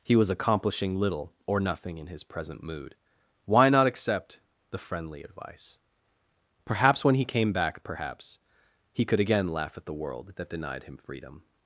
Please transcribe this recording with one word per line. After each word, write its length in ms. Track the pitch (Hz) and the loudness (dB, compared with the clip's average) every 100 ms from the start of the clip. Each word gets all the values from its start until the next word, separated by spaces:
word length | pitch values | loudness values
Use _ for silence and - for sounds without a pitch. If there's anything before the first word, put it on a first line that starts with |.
He 120 | - | 6
was 140 | 117 98 | 4 6
accomplishing 680 | 92 - 107 104 - 98 95 | 2 2 2 0 -2 -2 0
little 320 | 101 80 76 _ | 0 -2 -8 _
or 140 | - 101 | -2 0
nothing 380 | 95 82 92 80 | 0 -2 -8 -10
in 100 | 76 | -10
his 160 | 90 | -12
present 400 | - - 78 - | -10 -8 -8 -10
mood. 320 | 82 78 67 - _ _ _ _ | -10 -10 -12 -18 _ _ _ _
Why 240 | - 110 135 | 2 6 8
not 180 | 135 131 | 6 4
accept 520 | - - 98 - - _ _ _ | 0 -2 -2 -4 -20 _ _ _
the 60 | 95 | -12
friendly 460 | - 85 82 73 | -8 -8 -8 -12
advice? 560 | - - - - - - _ _ _ _ _ _ _ _ | -14 -14 -16 -14 -18 -18 _ _ _ _ _ _ _ _
Perhaps 400 | - 104 135 135 | -6 2 4 4
when 100 | 139 | 4
he 100 | 135 | 2
came 280 | 123 117 110 | 2 2 2
back 300 | 92 80 - | 2 -2 -4
perhaps, 560 | - 82 73 - - - _ _ _ _ _ | -12 -8 -8 -10 -16 -18 _ _ _ _ _
he 140 | - | -4
could 140 | 113 104 | 2 2
again 300 | 101 107 92 | 4 2 2
laugh 280 | 80 76 - | -2 -6 -8
at 80 | |
the 80 | - | -10
world 400 | 76 73 62 78 | -8 -6 -8 -12
that 140 | 95 87 | -12 -10
denied 340 | 85 76 65 | -8 -8 -8
him 140 | - - | -12 -16
freedom. 460 | - 67 65 76 _ _ | -14 -14 -14 -18 _ _